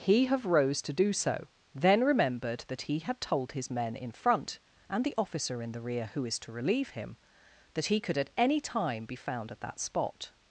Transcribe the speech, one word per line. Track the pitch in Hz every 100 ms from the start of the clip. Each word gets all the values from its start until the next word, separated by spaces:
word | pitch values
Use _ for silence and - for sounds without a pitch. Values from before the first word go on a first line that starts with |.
He | - 220
have | 254 262 220
rose | 165 139 143
to | -
do | 143 202
so, | 196 139 - - _ _
then | 135 175 208
remembered | 262 262 139 123 123 120 -
that | 127
he | - 151
had | - 247
told | - 147 127
his | 135 123
men | 120 117
in | 113 123
front | - 240 208 - - _ _ -
and | 196
the | 254
officer | 311 202 160 - 123
in | 117
the | 117
rear | 120 120 110
who | 147
is | 120 -
to | -
relieve | 117 135 254 269
him | - 113 117 _ _ - - _
that | -
he | - 214
could | - 143
at | 135
any | - 254 302
time | - 233 160 113
be | 110
found | 123 - 123 110
at | 110
that | - -
spot. | - 175 131 - - _ _